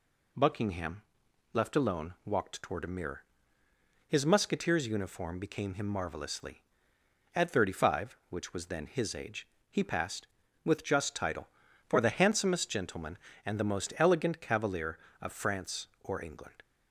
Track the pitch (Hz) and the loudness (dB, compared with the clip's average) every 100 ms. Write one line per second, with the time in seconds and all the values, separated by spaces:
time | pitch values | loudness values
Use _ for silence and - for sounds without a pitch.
0 | _ _ _ 123 143 - 110 87 82 98 | _ _ _ 2 2 4 -2 -2 -6 -8
1 | _ _ _ _ _ 113 107 156 120 85 | _ _ _ _ _ 0 2 2 2 -2
2 | 80 - - 98 - - - 87 85 90 | -6 -10 -2 -2 -2 -12 -8 -6 -6 -6
3 | 78 69 _ _ _ _ _ _ _ _ | -6 -8 _ _ _ _ _ _ _ _
4 | _ 151 143 196 - 185 - 170 120 107 | _ 2 4 4 4 -2 0 0 0 -2
5 | 95 - 85 90 98 - 101 92 104 101 | -2 -6 -6 -6 -8 -6 -6 -4 -4 -2
6 | 90 78 71 - 69 - _ _ _ _ | -4 -6 -6 -8 -10 -14 _ _ _ _
7 | _ _ _ 170 175 131 98 95 110 73 | _ _ _ 0 2 4 4 4 4 4
8 | 107 - _ 87 - 92 85 85 76 - | -4 -14 _ -8 -6 -8 -6 -8 -6 -4
9 | 101 76 67 104 - _ _ - 196 87 | -4 -4 -10 -12 -16 _ _ -4 0 -2
10 | 82 - - _ _ _ 160 156 - 143 | -2 -6 -14 _ _ _ 0 0 4 2
11 | - - 82 - - _ _ _ _ - | 2 -2 -2 -2 -10 _ _ _ _ 4
12 | 113 - 190 214 196 180 - 107 90 90 | 4 6 4 6 2 0 0 -2 -4 -6
13 | 78 87 - - - 107 104 98 - - | -8 -10 -16 -10 -4 0 0 0 -4 4
14 | 170 170 170 165 - 110 107 90 80 82 | 4 6 2 -4 0 0 2 -2 -4 -8
15 | - _ 92 - 107 98 87 - - _ | -20 _ -12 -4 -2 -2 -6 -10 -10 _
16 | - 95 82 71 - - _ _ _ | -6 -6 -6 -12 -18 -20 _ _ _